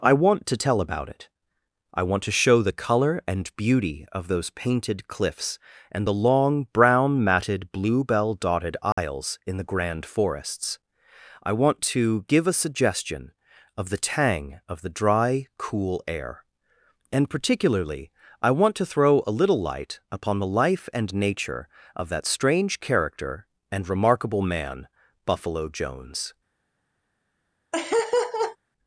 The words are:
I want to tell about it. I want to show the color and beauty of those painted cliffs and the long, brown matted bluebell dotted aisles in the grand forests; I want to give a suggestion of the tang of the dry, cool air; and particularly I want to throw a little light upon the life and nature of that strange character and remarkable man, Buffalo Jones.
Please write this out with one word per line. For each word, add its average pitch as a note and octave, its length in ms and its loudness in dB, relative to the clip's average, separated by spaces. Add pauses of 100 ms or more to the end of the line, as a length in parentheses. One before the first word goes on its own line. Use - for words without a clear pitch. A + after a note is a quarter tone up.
I B2 100 8
want F3 340 4
to B2 100 0
tell A#2+ 240 2
about D#2+ 280 -4
it. - 200 -18 (640)
I - 80 -2
want F#2+ 220 0
to - 80 -4
show A#2 320 4
the G2 80 2
color C#3 560 0
and F#2+ 280 -4
beauty G#2 560 0
of F2 180 -8
those F2+ 200 0
painted A#2 580 -4
cliffs - 520 -4 (320)
and G2+ 160 -2
the G#2 80 2
long, C3+ 580 2
brown B2+ 500 4
matted F#2+ 520 0
bluebell A2 640 0
dotted F2 460 -2
aisles D#2 640 -4
in F#2 120 -6
the F2+ 60 -6
grand E2+ 420 -4
forests; - 760 -4 (640)
I G2 80 -2
want C3 300 2
to A2+ 460 0
give D#3+ 200 4
a F3+ 60 0
suggestion F#2+ 800 -2 (420)
of F#2 140 -6
the G2+ 80 -2
tang D#2+ 720 -2
of E2+ 100 -8
the E2+ 160 -8
dry, A#2 520 2 (100)
cool F#2+ 500 -4
air; C#2 380 -8 (640)
and C#3 180 2
particularly F#2+ 800 0 (320)
I A#2 100 4
want G3+ 240 4
to F#3 100 -2
throw C#3+ 420 4
a G#2+ 40 -2
little D3 300 2
light C#2 380 -6 (120)
upon G2+ 260 -2
the F#2+ 160 -2
life D#3 400 0
and A2 180 -4
nature G2 580 -4 (260)
of F2 140 -6
that D#2+ 180 -4
strange F3 540 0
character D#2 680 -2 (240)
and G2 180 -4
remarkable G#2 540 2
man, C#2+ 460 -4 (360)
Buffalo E2 440 -2
Jones. C2 680 -10 (2500)